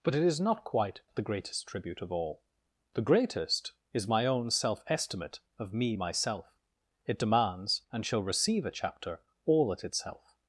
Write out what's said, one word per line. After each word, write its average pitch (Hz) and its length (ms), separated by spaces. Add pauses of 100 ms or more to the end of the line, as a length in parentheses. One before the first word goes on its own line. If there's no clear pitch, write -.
But - 120
it 151 80
is 160 160
not 214 240
quite 104 380 (140)
the - 60
greatest 101 460
tribute 87 340
of 87 100
all. 82 300 (520)
The 127 80
greatest 131 720 (200)
is 104 140
my 110 180
own 123 240
self 110 380
estimate 98 520 (200)
of 98 140
me 117 220
myself. 95 520 (600)
It 117 140
demands 107 640 (100)
and 110 140
shall 104 180
receive 156 420
a - 60
chapter - 480 (260)
all 151 280
at - 100
itself. - 520 (120)